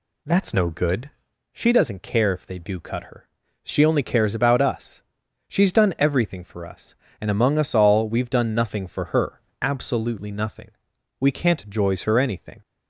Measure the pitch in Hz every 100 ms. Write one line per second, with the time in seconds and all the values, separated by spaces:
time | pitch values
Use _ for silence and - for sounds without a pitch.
0 | _ _ 143 175 - 101 87 80 85 98
1 | 135 _ _ _ _ - 233 233 165 98
2 | - 117 104 90 - 92 85 92 - 90
3 | - - _ _ _ _ - - 156 156
4 | - 120 107 107 120 123 135 92 - -
5 | _ _ _ _ _ - 196 220 208 -
6 | 151 143 110 92 87 87 85 90 - _
7 | _ _ 107 101 127 151 147 113 104 107
8 | 110 117 123 127 113 110 113 104 92 -
9 | 85 127 98 _ _ _ 127 135 - 117
10 | 113 113 104 101 107 - 85 _ _ _
11 | _ _ 139 - 175 170 104 104 98 95
12 | - 113 135 92 - - _ _